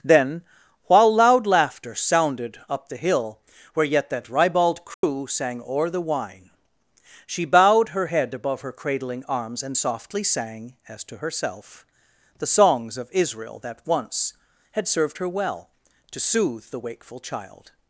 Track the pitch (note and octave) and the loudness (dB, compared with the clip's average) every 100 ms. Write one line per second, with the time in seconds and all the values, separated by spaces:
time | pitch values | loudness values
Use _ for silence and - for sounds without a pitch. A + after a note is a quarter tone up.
0 | C3+ D#3 C3+ E3 _ _ _ _ _ F#3 | 6 6 6 -6 _ _ _ _ _ 8
1 | A3 A3 A#3 B3+ G#3 F3+ C#3+ - A#2+ G#2+ | 8 6 6 6 4 2 2 -2 -12 -8
2 | - E3 D#3 B2 A#2 - - C#3 _ B2+ | 0 2 2 -2 -10 -12 -8 -8 _ -6
3 | E3 D3+ A2 G#2+ _ _ - - D3+ D3 | -2 -2 -2 -12 _ _ -8 -4 2 0
4 | - B2+ A2+ C3 F3 F3 E3+ E3+ - - | 0 -8 -2 2 2 4 2 0 -12 -4
5 | - C#3 C3+ - C3 B2 A#2 C#3 E3 F3+ | -2 -2 -6 -6 -6 -6 -6 -2 -2 -4
6 | D#3+ C#3+ G#2 F#2+ F2+ _ _ _ _ _ | -4 -4 -4 -14 -20 _ _ _ _ _
7 | _ - - - E3 F3+ F#3+ A3+ A3+ F3+ | _ -20 -10 -8 4 6 8 6 2 -4
8 | E3+ D#3+ B2 A#2+ C#3 C3 C3+ - D3 C#3 | -2 -2 -2 -4 -6 -6 -8 -8 -4 -4
9 | B2+ B2 C3+ C3 A2+ A#2+ C3+ C3 C3 A2+ | -4 -8 -6 -6 -6 -10 -6 -4 -4 -6
10 | - G3+ G3+ C#3+ A2+ A2 A#2+ _ - A2 | -8 -6 -4 -4 -6 -12 -16 _ -18 -16
11 | - A2 D#3 - B2+ F#2+ - - _ _ | -14 -10 -8 -6 -6 -8 -18 -20 _ _
12 | _ _ _ _ D3 - G3 B2+ A2+ A#2 | _ _ _ _ -2 4 6 4 -4 -10
13 | A#2 F#3+ E3 A2 A2 A2 A#2+ A2+ - D#3+ | -4 -2 -2 -6 -14 -12 -12 -12 -2 -2
14 | A2 - - _ _ _ _ - F3+ E3+ | -2 -8 -8 _ _ _ _ -6 -4 -2
15 | D3+ - F3+ F#3 F#3 F2 F2 _ _ _ | -2 -4 -6 -4 -6 -6 -14 _ _ _
16 | _ C3+ - A3+ F3+ A2+ - B2+ A#2 - | _ -10 -2 0 0 -4 -10 -10 -10 -12
17 | - B2 - A#2+ F#2+ G2+ - _ | -16 -16 -10 -10 -10 -20 -20 _